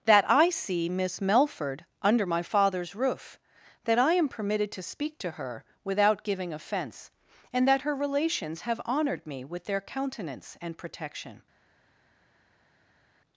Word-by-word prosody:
that 210 -3 +8
I 320 +5 +8
see 180 - -1
Miss 185 +1 -2
Melford 195 - +2 0.2
under 210 +1 +4
my 170 -1 0
father's 185 -1 +1
roof 260 +4 -2 0.4
that 230 0 +3
I 275 +7 +5
am 350 -4 +4
permitted 210 -3 -2
to 185 - -7
speak 300 - -5
to 180 - -4
her 130 -8 -8 0.2
without 205 +2 +3
giving 185 -5 -3
offence 150 - -6 0.4
and 250 +1 +3
that 270 0 +5
her 295 +1 -1
relations 280 - -1
have 235 0 -2
honoured 280 +5 -1
me 135 -4 -8
with 175 +6 -9
their 195 -1 -1
countenance 225 - -6
and 170 -1 -7
protection. 160 -3 -10
200 Hz, 145 wpm, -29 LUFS, 175-265 Hz, 0.4 s, that